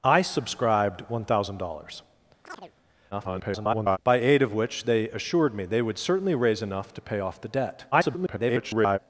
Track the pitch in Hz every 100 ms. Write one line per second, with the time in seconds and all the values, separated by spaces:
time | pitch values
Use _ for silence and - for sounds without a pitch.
0 | 135 165 185 - 120 - 120 107 101 92
1 | 113 117 104 110 101 95 90 76 - -
2 | _ _ _ _ - - - _ _ _
3 | _ 101 95 92 104 98 107 113 104 95
4 | - 123 123 143 131 107 117 - 120 113
5 | 110 104 - 170 147 104 90 113 117 104
6 | - 190 196 143 120 107 107 95 - -
7 | - 107 95 - 107 135 120 - - 147
8 | 147 117 185 101 120 120 - 110 101 98